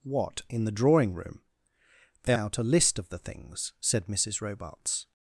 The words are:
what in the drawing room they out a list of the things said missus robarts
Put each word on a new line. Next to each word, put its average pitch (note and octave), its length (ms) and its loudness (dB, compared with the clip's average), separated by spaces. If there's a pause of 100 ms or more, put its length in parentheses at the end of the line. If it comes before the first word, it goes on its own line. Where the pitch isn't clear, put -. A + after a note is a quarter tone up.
what C3 460 -4
in A#2 140 0
the G#2+ 80 0
drawing A#2+ 420 6
room - 280 -10 (800)
they B2+ 100 2
out G#2 260 0
a A#2 120 0
list - 300 4
of F2+ 80 -12
the F2+ 100 -10
things - 640 -12
said G#2 280 0
missus G2+ 320 -4
robarts - 680 -8 (200)